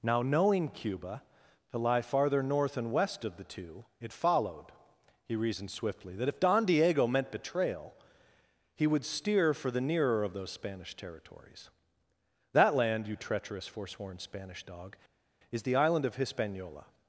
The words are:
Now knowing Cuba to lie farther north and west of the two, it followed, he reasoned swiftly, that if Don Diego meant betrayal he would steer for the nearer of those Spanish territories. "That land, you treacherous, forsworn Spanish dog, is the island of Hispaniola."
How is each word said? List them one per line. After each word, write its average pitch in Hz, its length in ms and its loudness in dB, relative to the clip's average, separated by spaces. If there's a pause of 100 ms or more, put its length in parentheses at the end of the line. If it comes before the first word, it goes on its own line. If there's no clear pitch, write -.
Now 117 180 2
knowing 165 480 2
Cuba 95 540 -6 (480)
to 123 60 -6
lie 120 240 2
farther 139 420 2
north 139 360 0
and 117 140 -4
west 160 340 -2
of 90 120 -6
the 95 60 -12
two, 87 420 -12 (140)
it 117 140 -10
followed, 107 540 0 (580)
he 113 100 -2
reasoned 107 360 -2
swiftly, 95 440 -6
that 120 120 -2
if - 120 -4
Don 202 260 4
Diego 156 420 4
meant 131 240 0
betrayal 107 640 -4 (800)
he 156 120 2
would 147 160 2
steer 185 500 2
for 135 160 -2
the 123 120 0
nearer 135 420 2
of 95 80 0
those 95 180 -8
Spanish 95 460 -10
territories. - 760 -16 (840)
"That 175 200 8
land, 110 340 2
you 107 100 -6
treacherous, - 500 -4
forsworn 95 520 -10
Spanish 95 440 -12
dog, 90 320 -14 (560)
is 113 100 -2
the 127 140 0
island 156 280 4
of 123 120 -2
Hispaniola." 95 680 -4 (220)